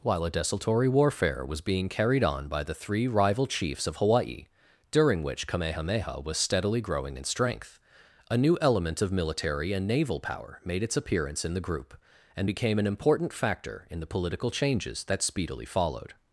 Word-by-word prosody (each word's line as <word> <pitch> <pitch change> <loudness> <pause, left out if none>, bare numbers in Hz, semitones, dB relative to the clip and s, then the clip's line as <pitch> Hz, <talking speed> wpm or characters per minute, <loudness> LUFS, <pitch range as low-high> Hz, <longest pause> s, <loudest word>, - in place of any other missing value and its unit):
While 85 -1 +1
a 85 - -3
desultory 110 +5 +2
warfare 130 - +3
was 75 +3 -6
being 95 +1 0
carried 115 +7 +2
on 70 -6 0
by 75 +1 -3
the - - -6
three 110 +2 -1
rival 105 +2 +3
chiefs 90 - -2
of - - -4
Hawaii, - - +2 0.4
during 150 - +5
which 70 - -4
Kamehameha 85 - -3
was 80 +2 -3
steadily 100 +5 +2
growing 70 - -4
in 65 - -11
strength, - - -2 0.5
a 115 - +3
new 155 +8 +5
element 105 - +3
of 100 - -1
military 80 -1 -1
and 95 -1 -2
naval 135 +9 +1
power - - -8
made 90 +1 -3
its 115 0 -1
appearance 75 +5 -1
in 85 - -3
the 95 - -2
group, 80 -7 -6 0.4
and 95 - -2
became 105 +1 +1
an 105 - +2
important 150 +11 +2
factor - - -4
in 85 - -8
the 80 - -8
political 90 +8 -3
changes 135 - -1
that - - -2
speedily - - -1
followed. - - -2
95 Hz, 180 wpm, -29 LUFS, 80-115 Hz, 0.5 s, during